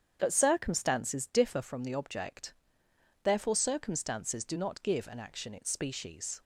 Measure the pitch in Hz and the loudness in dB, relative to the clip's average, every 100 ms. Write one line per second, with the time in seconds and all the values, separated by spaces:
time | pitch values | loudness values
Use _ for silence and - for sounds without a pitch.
0 | _ _ - - 277 339 - 170 - 127 | _ _ 2 6 6 6 2 0 2 0
1 | - 139 - 226 240 139 - 127 127 131 | 0 -6 2 4 4 0 -4 -8 -4 -4
2 | 139 98 95 - - _ _ _ _ _ | -4 -6 -6 -8 -16 _ _ _ _ _
3 | _ _ 202 202 - 214 - 196 - 156 | _ _ 2 2 2 2 2 0 -2 -2
4 | - 110 - 117 - 165 190 - - 151 | -2 -4 -4 -6 -4 -2 -4 -2 0 0
5 | - 117 107 - 117 104 - - 139 - | -2 -10 -10 -10 -10 -8 -6 -4 -4 -6
6 | 87 82 - - | -10 -10 -10 -8